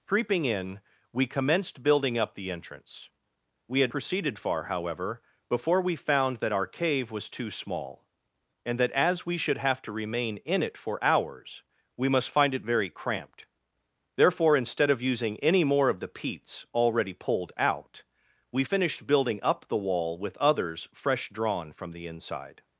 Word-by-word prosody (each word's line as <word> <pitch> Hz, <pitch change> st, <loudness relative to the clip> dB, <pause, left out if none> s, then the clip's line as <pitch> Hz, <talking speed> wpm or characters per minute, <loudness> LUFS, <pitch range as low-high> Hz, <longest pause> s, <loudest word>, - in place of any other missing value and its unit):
Creeping 200 Hz, -5 st, +2 dB
in, 100 Hz, -4 st, -2 dB, 0.3 s
we 130 Hz, +2 st, +2 dB
commenced 145 Hz, +2 st, 0 dB
building 140 Hz, -4 st, +4 dB
up 110 Hz, -2 st, 0 dB
the 95 Hz, -2 st, -6 dB
entrance. 85 Hz, -2 st, -12 dB, 0.6 s
We 130 Hz, +3 st, +2 dB
had 125 Hz, -3 st, +2 dB
proceeded 155 Hz, -, -2 dB
far, -, -, -2 dB
however, -, -, -4 dB, 0.3 s
before 170 Hz, +10 st, +2 dB
we 180 Hz, -2 st, 0 dB
found 135 Hz, -4 st, +1 dB
that 110 Hz, -, -1 dB
our 95 Hz, -1 st, +1 dB
cave 135 Hz, -, -1 dB
was 105 Hz, -2 st, -6 dB
too -, -, -7 dB
small, -, -, -7 dB, 0.6 s
and 120 Hz, +1 st, -3 dB
that 125 Hz, -, +3 dB
as 175 Hz, +6 st, +2 dB
we 175 Hz, 0 st, -1 dB
should -, -, +1 dB
have 130 Hz, -1 st, +1 dB
to 105 Hz, -, -9 dB
remain 110 Hz, 0 st, -3 dB
in -, -, 0 dB
it -, -, -3 dB
for -, -, -6 dB
hours, -, -, +1 dB, 0.4 s
we 130 Hz, +2 st, +2 dB
must 130 Hz, -2 st, +2 dB
find 145 Hz, -2 st, +4 dB
it 130 Hz, -, -3 dB
very 110 Hz, -5 st, +1 dB
cramped. -, -, -6 dB, 0.7 s
Therefore, 165 Hz, -4 st, +6 dB
instead 135 Hz, +3 st, +2 dB
of 130 Hz, -4 st, +3 dB
using 120 Hz, -4 st, -1 dB
any 170 Hz, +3 st, +5 dB
more 140 Hz, -1 st, +4 dB
of 90 Hz, -, -2 dB
the -, -, -6 dB
peats -, -, -8 dB
already 115 Hz, -5 st, +2 dB
pulled 90 Hz, 0 st, -2 dB
out, -, -, -1 dB, 0.5 s
we 130 Hz, +2 st, +2 dB
finished 180 Hz, +3 st, 0 dB
building 135 Hz, -7 st, +3 dB
up -, -, 0 dB
the -, -, 0 dB
wall 90 Hz, -5 st, -1 dB
with 100 Hz, +3 st, -7 dB
others 135 Hz, -, +1 dB
fresh -, -, -1 dB
drawn 105 Hz, -8 st, -2 dB
from 85 Hz, +3 st, -11 dB
the 85 Hz, 0 st, -11 dB
inside. 80 Hz, -1 st, -9 dB
125 Hz, 170 wpm, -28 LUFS, 105-145 Hz, 0.7 s, Therefore